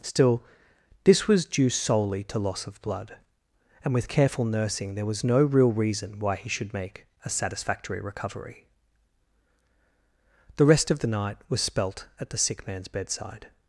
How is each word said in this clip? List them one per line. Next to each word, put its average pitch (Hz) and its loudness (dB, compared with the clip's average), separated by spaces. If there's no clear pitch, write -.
Still, 123 2
this 190 6
was 202 4
due 131 2
solely 101 0
to - -6
loss 98 -4
of 101 -16
blood, 101 -10
and 139 -2
with 120 0
careful 135 2
nursing 107 -4
there 104 -4
was 107 -4
no 123 4
real 135 6
reason 107 -2
why 101 0
he 110 -14
should 104 -6
make 95 -10
a - -6
satisfactory 98 -6
recovery. - -10
The 147 6
rest 151 6
of 151 0
the - -2
night 104 -2
was 110 -2
spelt - -4
at - -10
the 110 -6
sick - -4
man's 95 -10
bedside. 101 -10